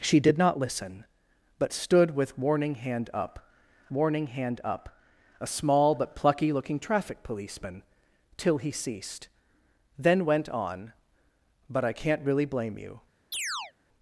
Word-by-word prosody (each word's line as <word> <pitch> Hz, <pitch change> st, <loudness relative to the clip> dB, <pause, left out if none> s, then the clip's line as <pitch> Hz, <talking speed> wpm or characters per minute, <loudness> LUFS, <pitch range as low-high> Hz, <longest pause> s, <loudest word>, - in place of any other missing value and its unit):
She 160 Hz, -, +6 dB
did 155 Hz, +1 st, +6 dB
not 180 Hz, -3 st, +5 dB
listen, 105 Hz, -6 st, -5 dB, 0.5 s
but -, -, 0 dB
stood 175 Hz, -3 st, +5 dB
with 135 Hz, -1 st, -1 dB
warning 145 Hz, +2 st, +1 dB
hand 120 Hz, -2 st, -5 dB
up -, -, -6 dB, 0.4 s
warning 155 Hz, +2 st, +1 dB
hand 125 Hz, -2 st, -5 dB
up, -, -, -6 dB, 0.4 s
a -, -, -6 dB
small 145 Hz, +1 st, +4 dB
but -, -, -4 dB
plucky 145 Hz, +1 st, +3 dB
looking 140 Hz, +1 st, -2 dB
traffic 210 Hz, +2 st, -2 dB
policeman, 100 Hz, -3 st, -10 dB, 0.5 s
till 165 Hz, -4 st, +2 dB
he 150 Hz, 0 st, -5 dB
ceased, 110 Hz, -10 st, -7 dB, 0.7 s
then 175 Hz, +5 st, +4 dB
went 150 Hz, 0 st, +2 dB
on: 95 Hz, +6 st, -6 dB, 0.8 s
"But 130 Hz, -1 st, 0 dB
I 115 Hz, -, +1 dB
can't 155 Hz, +3 st, -1 dB
really 140 Hz, +1 st, +2 dB
blame 115 Hz, -7 st, -4 dB
you. -, -, -14 dB
140 Hz, 135 wpm, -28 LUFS, 120-155 Hz, 0.8 s, She